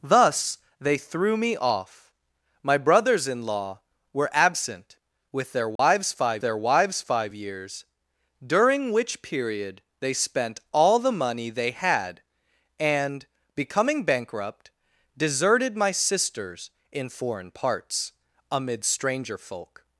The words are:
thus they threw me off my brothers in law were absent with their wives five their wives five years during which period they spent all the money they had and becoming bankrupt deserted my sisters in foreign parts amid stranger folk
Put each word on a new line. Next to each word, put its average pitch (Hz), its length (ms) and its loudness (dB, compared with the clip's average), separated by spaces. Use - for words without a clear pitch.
thus 165 560 4
they 143 180 2
threw 196 400 -2
me 226 180 0
off - 560 -4
my 139 140 4
brothers 175 500 4
in 123 160 -6
law 101 380 -4
were 143 200 0
absent 147 640 0
with 135 220 -6
their 117 160 0
wives 160 420 2
five 113 320 -2
their 110 160 0
wives 151 420 2
five 110 320 -2
years 98 520 -12
during 240 480 2
which 233 300 -2
period 107 580 -6
they 131 120 -2
spent 120 480 -4
all 180 260 6
the 247 140 2
money 120 380 -2
they 120 200 -2
had 117 500 -2
and 143 480 -2
becoming 233 500 0
bankrupt 120 680 -4
deserted 196 600 2
my 202 140 2
sisters 107 800 -4
in 131 180 -6
foreign 101 420 -6
parts - 640 -4
amid 127 340 -4
stranger 131 520 -4
folk - 480 -14